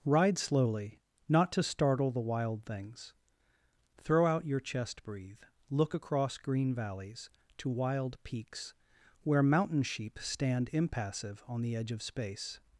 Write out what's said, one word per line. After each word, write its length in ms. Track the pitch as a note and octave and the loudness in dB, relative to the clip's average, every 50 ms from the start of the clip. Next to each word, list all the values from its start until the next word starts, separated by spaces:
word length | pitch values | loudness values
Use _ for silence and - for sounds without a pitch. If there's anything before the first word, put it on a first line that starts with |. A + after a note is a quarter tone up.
| _ | _
Ride 340 | C#3+ C#3+ D#3 F3+ G3+ F#3+ - | 4 4 6 6 4 2 0
slowly, 600 | - - C#3+ C3+ C3 A#2 G#2+ G#2+ G#2 G#2+ - _ _ _ _ _ _ - | 0 2 4 4 4 4 2 -2 -6 -8 -12 _ _ _ _ _ _ 4
not 220 | D3+ D#3+ F3+ - | 6 6 6 4
to 100 | - F#3+ | 2 0
startle 480 | D#3+ - - - D#3 C#3 C3+ B2 C3+ C3 | 0 0 0 2 2 4 4 4 2 0
the 80 | A#2+ B2 | 0 -2
wild 440 | A2+ A2+ A#2 A#2 A#2 A2+ A2 G#2+ A2 | -2 0 0 0 0 -2 -2 -4 -6
things. 480 | - A2 G2 G2 G#2 A#2 - - - _ _ _ _ _ _ _ _ _ _ _ _ _ _ _ _ _ - | -8 -8 -8 -8 -12 -14 -16 -18 -20 _ _ _ _ _ _ _ _ _ _ _ _ _ _ _ _ _ -12
Throw 240 | - - D#3 E3 E3+ | -2 2 4 4 6
out 200 | E3 D#3+ E3 F3 | 4 2 0 -2
your 160 | D3+ C3+ C3+ | -2 -4 -4
chest 420 | - - - B2+ A#2+ - - - | -4 -4 -4 -4 -4 -4 -8 -12
breathe; 400 | _ A2 G#2 G2 F#2 F#2+ G2+ - - _ _ _ _ _ | _ -12 -12 -10 -12 -14 -18 -20 -20 _ _ _ _ _
look 260 | C#3 C#3+ D#3 D3+ - | 2 2 2 2 0
across 440 | D#3+ - - D3+ C#3 C#3 C3 - | -8 -4 0 0 0 0 0 -4
green 360 | - - C#3+ C3 C3+ C3+ C3 B2+ | -8 -4 -2 0 2 2 0 0
valleys 560 | A#2+ A2 G#2 F#2+ F#2+ F#2+ G2 A2+ - - - _ _ _ _ _ | -2 -4 -4 -6 -8 -10 -12 -12 -16 -18 -18 _ _ _ _ _
to 120 | - - C3+ | -8 -6 -4
wild 480 | B2 B2 B2+ B2+ C#3 C3+ C3 C3 B2+ - | -2 -2 -2 -2 -2 -2 -4 -4 -8 -10
peaks 520 | _ - - A2+ A2 _ - - - - - _ _ _ _ _ _ _ _ _ _ | _ -8 -8 -8 -8 _ -14 -14 -14 -14 -16 _ _ _ _ _ _ _ _ _ _
where 180 | D3+ D3 C#3+ | 2 4 6
mountain 400 | C#3 C#3 C#3+ E3+ G3+ D#3+ E3 D3 | 6 6 6 4 4 2 0 0
sheep 380 | B2 - - - G#2+ G#2+ _ - | 0 0 -4 -8 -8 -10 _ -10
stand 480 | - - - - C#3+ C3 B2+ B2+ B2 - | -8 -8 -4 -2 0 0 2 0 0 0
impassive 680 | - D#3 E3+ E3 - B2 G#2 G2 - - - G#2 G2+ - - | 0 0 0 0 -2 -4 -4 -4 -6 -8 -10 -10 -12 -12 -12
on 140 | - B2 A#2 | -8 -4 -4
the 140 | A#2 A#2+ A#2 | -2 -2 -2
edge 160 | A2+ A2+ A2 | -4 -4 -4
of 100 | A#2+ A2 | -6 -8
space. 580 | - - _ C#3 A#2 G2 G2 - - - - - _ _ _ | -8 -8 _ -6 -6 -6 -6 -10 -10 -12 -12 -16 _ _ _